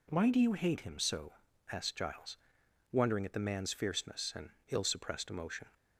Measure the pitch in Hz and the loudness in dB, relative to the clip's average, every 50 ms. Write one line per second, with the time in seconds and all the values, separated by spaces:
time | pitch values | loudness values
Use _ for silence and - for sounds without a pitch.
0 | _ - 147 170 214 247 247 254 240 233 208 170 - 175 156 - - 90 73 - | _ 0 2 4 4 6 8 6 6 6 4 2 2 2 2 0 -4 -8 -4 -2
1 | - - - 80 76 76 - - _ _ _ _ _ - - 90 - - - - | 0 0 0 -2 -6 -10 -16 -20 _ _ _ _ _ -8 -8 -4 -4 -6 -4 -2
2 | 92 76 - - - - - _ _ _ _ _ _ _ _ _ _ _ - 127 | -4 -4 -4 -8 -12 -14 -16 _ _ _ _ _ _ _ _ _ _ _ 4 4
3 | 123 117 110 101 98 92 - 104 101 101 101 95 95 - - - 110 98 87 - | 4 6 4 0 0 -2 -2 -2 0 0 0 0 -2 -4 -2 0 -2 0 0 -2
4 | - - - - - - - 85 80 - - _ _ - 135 113 98 - - - | -6 -6 -10 -8 -8 -6 -6 -8 -12 -12 -16 _ _ -4 -2 0 0 0 -2 -2
5 | - - 85 - - - 101 87 82 82 - - - - _ _ _ _ _ | -4 -6 -6 -6 -6 -6 -6 -6 -6 -6 -8 -10 -12 -14 _ _ _ _ _